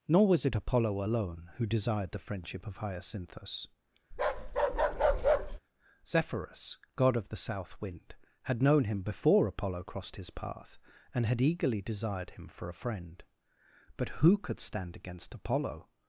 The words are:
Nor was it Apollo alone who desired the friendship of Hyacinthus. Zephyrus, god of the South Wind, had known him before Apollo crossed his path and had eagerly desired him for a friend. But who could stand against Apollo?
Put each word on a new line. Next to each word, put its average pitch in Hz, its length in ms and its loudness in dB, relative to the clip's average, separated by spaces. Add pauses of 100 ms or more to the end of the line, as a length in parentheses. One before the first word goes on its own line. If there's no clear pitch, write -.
Nor 190 200 8
was 185 180 6
it 123 100 2
Apollo 104 500 2
alone 92 520 -2
who 117 120 0
desired 107 460 0
the 98 80 -6
friendship 95 460 -8
of 98 120 -8
Hyacinthus. 95 880 -6 (2500)
Zephyrus, - 720 -2 (180)
god 127 200 4
of 107 140 -2
the 104 60 -6
South - 440 -4
Wind, 92 360 -10 (280)
had 120 180 0
known 139 240 6
him 104 160 -2
before 147 440 4
Apollo 92 380 -4
crossed - 340 -8
his 92 140 -8
path - 480 -8 (360)
and 120 120 0
had 117 160 2
eagerly 139 400 2
desired 101 500 -4
him - 160 -12
for - 220 -10
a 87 40 -10
friend. 87 500 -8 (760)
But 123 120 -2
who 190 280 6
could - 220 -6
stand 92 360 -4
against 90 380 -10
Apollo? 113 560 -4 (180)